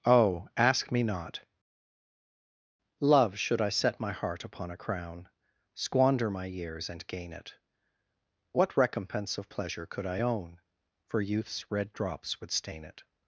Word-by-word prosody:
"Oh, 105 -8 +6
Ask 125 +3 +5
Me 120 0 +3
Not" 95 -7 -3 1.6
Love, 135 -9 +6
should 120 +1 +1
I 105 - +3
set 100 0 +2
my - - -2
heart - - -5
upon 90 - -9
a 85 - -10
crown, 85 -5 -6 0.5
Squander 130 -4 +3
my 95 -1 -5
years, 85 -3 -6
and 85 -1 -10
gain 85 -2 -8
it, - - -14 1.0
What - - +3
recompense 100 +1 +1
of 100 0 -9
pleasure 85 -3 -5
could 95 - -6
I 95 +4 -2
own? 95 -8 -2 0.4
For 110 - -1
youth's 105 +2 -3
red 105 0 -2
drops - - -4
would - - -11
stain 80 -1 -2
it. - - -17
100 Hz, 150 wpm, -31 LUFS, 85-115 Hz, 1.6 s, Oh